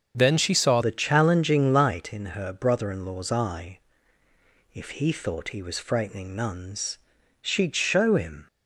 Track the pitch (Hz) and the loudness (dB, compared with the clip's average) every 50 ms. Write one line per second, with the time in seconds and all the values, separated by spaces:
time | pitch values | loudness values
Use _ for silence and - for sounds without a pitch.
0 | _ _ _ 117 127 135 156 160 - - 185 - - 143 123 117 113 113 - - | _ _ _ 4 4 4 4 2 2 2 0 2 4 4 4 4 2 0 -2 -2
1 | - - 143 151 156 165 175 170 156 151 151 143 139 135 131 139 147 127 92 85 | -2 2 4 6 6 6 4 4 4 4 4 4 4 6 6 6 4 4 0 -4
2 | - - - 104 101 95 90 107 98 95 95 95 - 127 123 120 110 101 95 95 | -8 -10 -10 -10 -10 -8 -8 -8 -8 -8 -8 0 2 2 2 2 0 -4 -4 -6
3 | 92 95 92 92 92 - 113 120 117 98 85 87 87 90 92 _ _ _ _ _ | -6 -6 -8 -8 -4 -2 0 0 0 -2 -4 -8 -10 -14 -16 _ _ _ _ _
4 | _ _ _ _ _ _ _ _ _ _ _ _ _ _ _ - - - - - | _ _ _ _ _ _ _ _ _ _ _ _ _ _ _ -14 -12 -12 -6 -2
5 | 139 165 156 - - - 85 82 - - - 101 92 87 87 - - - 127 117 | -2 -2 -2 -2 -4 -4 -4 -4 -8 -8 -10 -8 -8 -8 -8 -10 -4 -2 -2 -2
6 | 110 98 - 101 92 95 95 101 120 110 90 90 90 92 101 - - - - _ | -2 -4 -8 -12 -12 -8 -6 -6 -4 -4 -6 -8 -10 -12 -8 -8 -8 -8 -8 _
7 | _ _ _ _ _ _ _ _ - - - - 190 160 - - - - - 180 | _ _ _ _ _ _ _ _ -6 -4 0 0 0 0 0 -2 -2 2 2 2
8 | 220 226 214 143 85 82 76 73 76 _ _ _ _ | 4 4 4 2 0 -2 -10 -16 -18 _ _ _ _